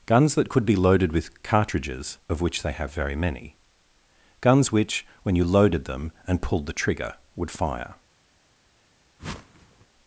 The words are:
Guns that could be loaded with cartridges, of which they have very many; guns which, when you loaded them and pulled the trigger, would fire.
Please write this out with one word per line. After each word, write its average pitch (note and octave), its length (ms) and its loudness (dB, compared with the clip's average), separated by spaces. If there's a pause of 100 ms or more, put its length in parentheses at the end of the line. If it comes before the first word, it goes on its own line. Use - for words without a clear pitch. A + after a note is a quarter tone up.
Guns C#3 300 4
that C#3+ 140 0
could A2+ 180 0
be G#2+ 100 4
loaded F#2 360 4
with - 300 -4
cartridges, D2 760 -4 (100)
of E2 140 -2
which E2+ 200 -2
they D#2 100 -4
have C#2+ 200 -8
very C#2+ 240 -6
many; D2+ 420 -6 (840)
guns C3 320 4
which, G#2+ 340 0 (180)
when G2 120 0
you F2 80 4
loaded F2 400 4
them C#2 280 -8 (140)
and F2+ 160 0
pulled D2+ 240 -4
the C#2+ 80 -10
trigger, - 420 -6 (200)
would - 160 -6
fire. C2 440 -6 (2000)